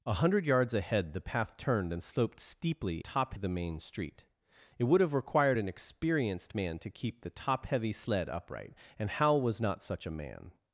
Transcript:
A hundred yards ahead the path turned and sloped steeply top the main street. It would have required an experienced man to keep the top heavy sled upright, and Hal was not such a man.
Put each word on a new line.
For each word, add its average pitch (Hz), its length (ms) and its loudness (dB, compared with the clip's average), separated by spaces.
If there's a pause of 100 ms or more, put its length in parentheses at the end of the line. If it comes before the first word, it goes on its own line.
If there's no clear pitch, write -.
A 113 80 0
hundred 175 340 2
yards 127 260 4
ahead 95 400 0
the 85 80 -4
path - 360 -4
turned 98 360 0
and 87 80 -4
sloped - 380 -2
steeply 101 640 -4
top - 400 -2
the 98 100 -2
main 87 320 -2
street. - 460 -8 (520)
It 123 60 2
would 156 160 6
have 160 140 2
required 139 440 4
an 104 120 0
experienced 123 880 -2
man 87 260 0
to 101 100 -8
keep - 320 -6
the - 80 -8
top - 360 -2
heavy 113 260 0
sled 98 360 0
upright, - 460 -8 (240)
and 104 120 -2
Hal 151 300 4
was 117 200 0
not 101 240 0
such - 220 -6
a 87 40 -4
man. 71 420 -8 (220)